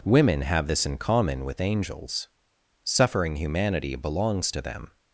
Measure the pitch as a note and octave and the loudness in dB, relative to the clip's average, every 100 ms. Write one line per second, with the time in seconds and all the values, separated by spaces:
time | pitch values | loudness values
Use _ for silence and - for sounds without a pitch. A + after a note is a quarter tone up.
0 | G2 C3+ C#3 D2 C#2 E2 D2 D#2 C#2+ C#2 | 6 6 6 4 2 0 2 -2 -2 -4
1 | - A#2 F2 C2 C2+ - F#2+ G#2+ F#2+ - | 0 2 2 -2 -6 -4 -2 -2 -4 -8
2 | - - - _ _ _ _ _ - - | -8 -8 -8 _ _ _ _ _ -4 2
3 | - G2 E2 D2+ D#2 D#2+ G#2 F2 C2+ B1+ | 2 4 0 -2 -2 0 0 -2 -4 -6
4 | D2 D#2 A2 G2 - - C2+ - D#2+ _ | -4 -2 0 0 -2 -4 -8 -10 -14 _
5 | _ | _